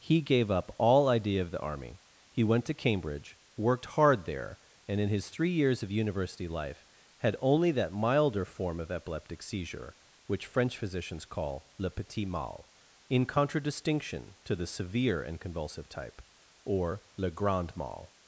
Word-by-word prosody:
He 160 +1 +5
gave 130 -7 +4
up 90 -5 0
all 130 +4 +8
idea 105 -6 +3
of 85 - -9
the - - -4
army. 70 -5 -8 0.3
He 115 - +2
went 115 +2 +4
to 155 -2 -4
Cambridge, 80 - -1 0.2
worked 125 +6 0
hard 145 - +7
there, - - -7 0.3
and 100 0 -1
in 105 - +2
his 105 -2 0
three 165 +2 0
years 135 -8 +3
of 100 - -5
University 100 -4 -2
life 80 -3 -7 0.3
had - - +1
only 155 +6 +5
that - - 0
milder 115 -1 +3
form 90 -3 -5
of 80 - -6
epileptic - - -8
seizure 90 -5 -7 0.3
which - - -3
French 125 0 +1
physicians 90 -6 -6
call 70 -1 -7
le - - -2
petit 110 - -5
mal, 90 -4 -7 0.4
in 130 -1 +4
contradistinction 150 +1 -1
to - - -1
the 90 -1 -5
severe 105 +8 0
and 80 0 -8
convulsive 85 -5 -7
type, - - -11 0.4
or 95 -1 -1
le 95 -2 -1
grand 95 0 -1
mal. - - -10
105 Hz, 165 wpm, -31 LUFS, 90-130 Hz, 0.4 s, all